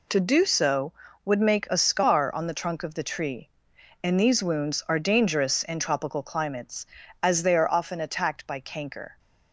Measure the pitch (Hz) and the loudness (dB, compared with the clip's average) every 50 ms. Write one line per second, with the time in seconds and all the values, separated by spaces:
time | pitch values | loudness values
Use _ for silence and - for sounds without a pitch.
0 | _ _ - 196 180 185 269 320 392 - - - 165 139 139 135 135 165 _ - | _ _ 0 0 2 4 2 2 4 2 2 2 2 2 2 0 -2 -4 _ -16
1 | - - - _ _ 196 208 202 214 214 208 208 - - 185 185 - - - - | -20 -20 -20 _ _ 0 2 2 4 2 2 2 0 -2 0 0 0 0 0 2
2 | 196 262 190 151 143 - - 156 165 165 160 - - 175 170 156 - 151 156 165 | 4 4 4 4 2 0 -2 -4 -4 -4 -6 -4 -4 -4 -4 -4 -6 -6 -6 -6
3 | 151 - - - 165 143 131 - - _ _ _ _ _ _ - - - - _ | -6 -6 -4 -4 -4 -4 -4 -8 -12 _ _ _ _ _ _ -20 -20 -20 -16 _
4 | - 180 180 185 208 247 262 247 202 175 160 151 147 151 147 - - - 160 156 | -2 2 2 4 4 4 4 2 2 0 0 0 0 -2 -4 -4 -2 -2 -2 0
5 | 156 190 208 240 233 180 156 151 139 131 - - - - 165 160 - - 151 - | 2 2 2 4 2 2 2 0 0 0 -2 -4 -4 -6 -6 -6 -2 -2 -2 -2
6 | - 143 - 147 - - - 160 156 147 135 123 117 _ - - - _ - - | -2 -4 -6 -6 -8 -4 -4 -4 -4 -4 -6 -8 -12 _ -14 -16 -16 _ -20 -20
7 | - - - _ - 180 180 165 165 185 175 165 160 - - 170 165 - 185 165 | -20 -20 -8 _ 0 2 2 2 2 4 4 4 4 4 2 0 0 -2 -6 -6
8 | 156 151 - - 185 160 151 - - - 143 135 - - - 156 147 139 - - | -6 -6 -4 -2 -2 -2 -4 -6 -10 -10 -10 -10 -10 -10 -8 -8 -8 -8 -10 -12
9 | - - - _ _ _ _ _ _ _ | -14 -14 -18 _ _ _ _ _ _ _